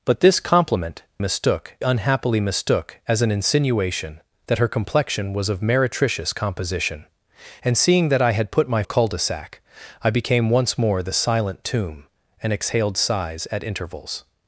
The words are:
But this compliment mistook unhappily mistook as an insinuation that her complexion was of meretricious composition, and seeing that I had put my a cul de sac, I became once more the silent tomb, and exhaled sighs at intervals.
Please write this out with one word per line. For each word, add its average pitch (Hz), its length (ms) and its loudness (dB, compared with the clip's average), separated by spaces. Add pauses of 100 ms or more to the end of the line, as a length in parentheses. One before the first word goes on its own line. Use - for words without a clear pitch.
But - 180 2
this 185 180 6
compliment 101 640 0 (140)
mistook - 640 -2
unhappily 127 580 2
mistook 101 640 -2
as 113 160 2
an 113 80 2
insinuation 101 920 0 (280)
that 113 100 2
her 117 100 4
complexion 104 640 -2
was 98 160 -2
of 98 140 -2
meretricious 120 680 0
composition, 87 760 -4 (560)
and 120 140 0
seeing 180 320 4
that 131 140 2
I 120 100 4
had 104 200 0
put - 160 2
my 113 140 0
a 98 40 -2
cul 117 220 2
de 98 120 -4
sac, - 420 -6 (400)
I 120 80 2
became 117 400 2
once 123 280 2
more 104 260 0
the 90 100 -6
silent 110 500 -2
tomb, 85 420 -4 (360)
and 110 100 -2
exhaled 104 460 -2
sighs 82 540 -4
at 104 120 -4
intervals. 82 600 -8 (240)